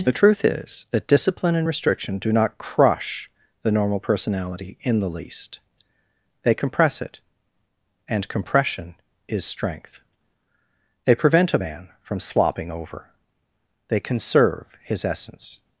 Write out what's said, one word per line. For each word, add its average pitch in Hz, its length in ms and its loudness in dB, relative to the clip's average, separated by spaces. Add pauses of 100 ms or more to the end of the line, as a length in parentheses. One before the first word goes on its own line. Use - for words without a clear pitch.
The 131 80 2
truth 208 320 4
is - 480 -4
that - 160 -2
discipline 170 480 4
and 165 120 -2
restriction 98 540 -2
do 110 120 0
not 110 260 2
'crush' - 720 0 (340)
the 110 80 0
normal 104 280 0
personality 95 840 -4
in 117 180 0
the 98 100 0
least. - 500 -10 (840)
They 113 120 4
compress 143 460 0
it; - 180 -12 (880)
and 101 220 -4
compression 92 680 -2 (320)
is 101 180 -2
strength. - 560 -6 (1040)
They 123 100 6
prevent 165 380 2
a 120 60 0
man 87 340 -6 (100)
from 95 200 -8
'slopping 85 500 0
over'; 82 400 -12 (800)
they 107 120 0
conserve - 840 0
his - 220 -4
essence. - 560 -4 (200)